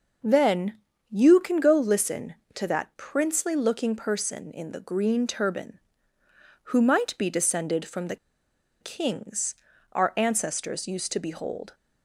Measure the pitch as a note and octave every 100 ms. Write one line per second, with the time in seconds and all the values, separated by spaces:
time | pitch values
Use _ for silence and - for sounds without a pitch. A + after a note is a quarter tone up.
0 | _ _ A3 C#4 C4+ F3+ F#3+ - _ _
1 | _ G3+ C4+ F4+ F#4 F4 D4 D#4 A3 G#3
2 | - - F3 E3 _ - F#3+ D#3+ - -
3 | - C#4 D#4 D#4 F4 D#4 A3+ A#3 A#3 A3
4 | - G#3 - - - - D#3+ - - F#3
5 | G#3+ A#3 A#3+ - G3 F3 - - _ _
6 | _ _ _ _ - _ - B3 A#3 E4
7 | A#4+ - F#3+ E3 - F3 E3 D#3+ E3 F#3
8 | F3 - _ _ _ _ _ _ - -
9 | D4+ E3+ - - - - _ _ _ -
10 | F#3 - A3+ A3 D#3+ - - E3+ - F#3
11 | - - D#4+ - - - - _ _ _